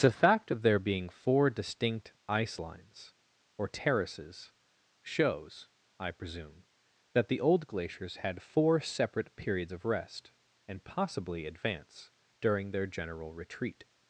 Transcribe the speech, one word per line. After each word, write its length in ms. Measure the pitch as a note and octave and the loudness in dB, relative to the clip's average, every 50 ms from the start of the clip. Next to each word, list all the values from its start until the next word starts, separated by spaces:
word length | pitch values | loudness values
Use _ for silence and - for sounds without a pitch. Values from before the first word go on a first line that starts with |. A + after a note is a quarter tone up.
The 80 | - C3 | 6 6
fact 400 | - - - F3+ G#3+ G#3+ _ - | 6 8 6 6 6 6 _ -4
of 140 | C3+ A2+ G#2+ | -4 4 4
there 160 | A2+ G#2 G2+ | 4 4 6
being 300 | F#2+ G#2 G2 F#2+ F2+ F2 | 4 2 0 0 -2 -6
four 420 | - - - C3 C3 C#3 C#3+ C#3 | -10 -4 2 4 4 6 4 4
distinct 600 | A2 - - - - _ A#2+ A#2 A2+ A2 - - _ _ _ | 2 -2 -8 -8 -4 _ -2 -2 -2 -4 -10 -14 _ _ _
"ice 320 | - G#2 G#2+ A2 G#2+ - | 0 0 0 0 0 -4
lines," 560 | - E2 E2 D#2 - - - _ - - - _ _ _ _ _ _ _ _ _ | -8 -8 -8 -10 -14 -18 -20 _ -20 -20 -20 _ _ _ _ _ _ _ _ _
or 100 | - G#2 | -6 -6
terraces, 840 | G2 - - - D3+ C3+ A2 F2+ - - - D2+ D#2 - - - - _ _ _ _ _ _ _ _ _ _ | -6 -6 -2 0 2 2 2 0 -2 -6 -14 -14 -14 -16 -18 -20 -20 _ _ _ _ _ _ _ _ _ _
shows, 680 | _ - - - D#3 C3 E2 D2 D#2 D2+ - - - _ _ _ _ _ _ _ | _ -6 0 2 2 2 2 -2 -8 -14 -18 -20 -20 _ _ _ _ _ _ _
I 120 | F#2+ F2 | -6 -6
presume, 520 | E2+ _ - E2 D#2+ E2+ D#2+ D2+ D2 F2 F#2 _ _ _ _ _ _ _ _ _ _ | -6 _ -10 -10 -8 -10 -12 -14 -18 -20 _ _ _ _ _ _ _ _ _ _ _
that 140 | B2 A#2 | 0 2
the 140 | - C3 - | 2 -2 2
old 260 | - D3+ F3+ F3+ D#3 | 4 4 4 4 2
glaciers 560 | - A2 F#2+ F2 F2 - - F#2 F2+ - - - | -2 -4 -4 -4 -4 -8 -10 -10 -10 -10 -6 -6
had 180 | F#2+ F2+ F#2 | -6 -6 -6
four 380 | - - - D#3 D#3 D#3+ E3 D#3+ | -14 -2 0 2 4 4 2 2
separate 560 | - - - - B2 A2 - A2+ A2+ - _ | 0 -4 -2 -2 -2 0 0 -4 -6 -6 _
periods 380 | - - - G2 F#2 F2 E2 | -8 -4 -2 -2 -2 -2 -4
of 140 | F#2 E2+ - | -8 -6 -2
rest, 480 | A2+ A2+ F2+ - - - - _ - _ _ _ _ _ _ _ | 0 0 0 -2 -8 -16 -18 _ -20 _ _ _ _ _ _ _
and 180 | - G2 F2 _ | -12 -12 -12 _
possibly 600 | - - F3+ G3 E3 - - F2+ F#2 E2+ E2+ D#2 | -8 -4 -4 -4 -2 -4 -6 -6 -6 -6 -6 -8
advance, 640 | D#2 D#2+ - - A#2 G2 D#2 D2 _ - - - - _ _ _ _ _ _ | -10 -10 -4 -4 -4 -4 -4 -10 _ -20 -20 -20 -20 _ _ _ _ _ _
during 300 | - A2 G#2 G2+ G2 G2+ | 2 2 2 2 -2 -4
their 140 | G2 G2 G2 | -2 -2 -2
general 480 | F#2 F#2 - E2 E2 E2 D#2+ D#2+ D#2 D#2+ | -2 -4 -6 -6 -6 -8 -8 -10 -10 -10
retreat. 520 | E2 - _ - - B2+ G#2 - _ - _ _ _ _ | -12 -12 _ -8 -6 -6 -6 -6 _ -20 _ _ _ _